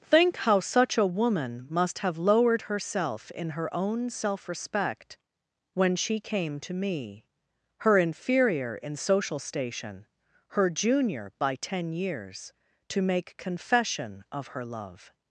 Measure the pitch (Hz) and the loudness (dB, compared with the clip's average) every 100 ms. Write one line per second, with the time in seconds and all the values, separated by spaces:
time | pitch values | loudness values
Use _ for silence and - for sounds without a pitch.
0 | _ 311 359 - - 202 - 247 254 - | _ 6 6 2 2 2 4 4 4 4
1 | 196 180 233 190 127 120 131 160 180 - | 2 2 0 0 -2 -6 -4 0 0 0
2 | 196 160 180 220 240 226 - 208 - 202 | -4 0 4 6 4 2 -2 -6 -4 -2
3 | 156 107 - - 165 151 160 175 196 226 | -2 -4 -10 -6 -6 -4 -4 -2 -2 -2
4 | 240 - 214 196 - 170 - 208 170 110 | -6 -4 -4 -4 -6 -10 -4 -2 -2 -4
5 | - - _ _ _ _ _ 185 185 180 | -14 -20 _ _ _ _ _ 0 2 2
6 | - 220 - 208 160 147 - 180 196 165 | -2 -4 -4 -4 -4 -6 -8 -6 -4 -4
7 | 110 101 _ _ _ _ _ _ 220 202 | -6 -12 _ _ _ _ _ _ 4 6
8 | 170 156 - 262 254 156 123 110 147 147 | 4 -2 0 2 4 2 -4 -6 -8 -6
9 | - 196 202 147 - 156 123 - 110 95 | 2 2 2 -6 -4 -4 -4 -6 -10 -12
10 | - _ _ _ _ - 185 151 208 277 | -18 _ _ _ _ 2 2 2 0 2
11 | 247 131 101 _ 139 135 - 190 165 165 | 0 -4 -8 _ -2 -2 -4 -4 -4 -4
12 | 190 139 95 92 - _ _ _ _ 196 | -4 -6 -10 -14 -18 _ _ _ _ 0
13 | 185 180 - - 190 180 - 240 220 - | 2 0 -2 -10 -6 -6 2 2 2 -6
14 | 117 95 - 143 131 127 120 113 101 90 | -8 -12 -10 -10 -8 -10 -8 -8 -10 -14
15 | - _ _ | -20 _ _